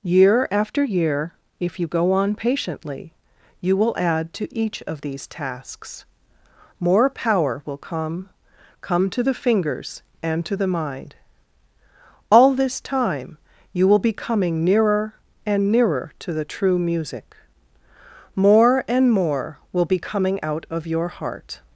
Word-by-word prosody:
Year 190 +6 +5
after 215 +8 0
year, 165 - -1 0.3
if 175 +1 -5
you 175 - 0
go 170 +2 +1
on 195 +2 +2
patiently, 195 - -4 0.5
you 190 +2 +1
will 220 +3 +1
add 165 -1 -1
to 215 - -6
each 225 -2 -3
of 150 - -7
these 140 -2 -7
tasks; 130 -4 -9 0.7
more 190 +8 +4
power 185 - 0
will 140 -1 -6
come 165 +5 -6 0.5
come 185 +1 0
to 245 - -1
the 265 +1 0
fingers 210 - -1 0.2
and 165 +1 -1
to 195 +5 -4
the 195 - 0
mind. 160 -7 -4 1.1
All 260 +5 +9
this 265 0 -1
time 155 - -3 0.4
you 185 +1 +3
will 205 +1 +6
be 225 +3 +1
coming 180 -8 -1
nearer 210 +3 +3 0.3
and 200 -1 +1
nearer 235 0 +2
to 175 - -7
the 155 -1 -3
true 185 +3 0
music. 170 -4 -4 1.0
More 225 +6 +6
and 250 0 +4
more 155 -7 -1
will 175 -1 +1
be 185 +2 0
coming 195 +1 -2
out 155 +1 -4
of 165 0 -5
your 165 +1 -1
heart. - - -9
185 Hz, 145 wpm, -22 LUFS, 165-215 Hz, 1.1 s, All